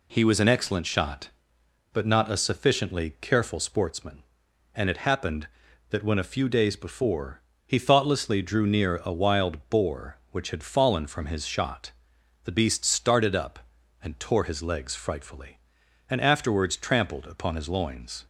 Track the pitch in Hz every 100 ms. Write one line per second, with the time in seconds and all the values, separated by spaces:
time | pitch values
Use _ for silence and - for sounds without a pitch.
0 | _ - 113 104 107 123 - 95 82 -
1 | 73 73 - _ _ _ _ _ _ 113
2 | 107 110 110 101 - 95 143 - 95 90
3 | 82 - - 123 113 80 - - 85 -
4 | 78 73 _ _ _ _ _ - 98 87
5 | 143 135 90 78 - _ _ _ _ 104
6 | 104 101 90 135 131 120 107 95 90 -
7 | 123 80 69 73 _ _ _ 131 - 139
8 | 143 139 - 101 90 107 104 104 95 87
9 | - 85 101 101 92 78 - 110 90 71
10 | 65 - _ 92 - 82 - 139 135 87
11 | 73 - 73 78 - - 76 - - _
12 | _ _ _ _ - 90 113 - - -
13 | - 120 107 92 67 - - _ _ _
14 | 85 - - 113 87 78 85 80 67 -
15 | - 76 - 73 69 _ _ _ _ _
16 | _ 127 135 147 127 101 92 - - 127
17 | 101 76 76 82 90 80 78 95 78 62
18 | 60 -